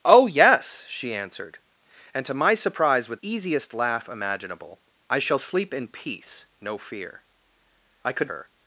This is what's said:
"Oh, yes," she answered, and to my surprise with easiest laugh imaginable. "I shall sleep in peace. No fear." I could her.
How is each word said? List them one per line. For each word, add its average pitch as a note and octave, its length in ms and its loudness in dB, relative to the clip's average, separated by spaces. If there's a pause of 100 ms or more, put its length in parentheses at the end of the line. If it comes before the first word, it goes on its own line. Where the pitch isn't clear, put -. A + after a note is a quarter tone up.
"Oh, A#3+ 240 10
yes," F#3 600 4
she - 260 -8
answered, F#2+ 460 -10 (540)
and C3 120 -4
to C3+ 80 -6
my D#3 200 2
surprise D3 540 2
with A2+ 140 -8
easiest F#3 520 -4
laugh A#2 340 -2
imaginable. G2 720 -8 (300)
"I B2+ 80 0
shall C#3 200 0
sleep F#3 360 -4
in B2+ 140 -8
peace. - 580 -14 (140)
No G#2 180 -8
fear." - 460 -14 (800)
I B2 80 -2
could C3+ 180 -4
her. E2 240 -10 (180)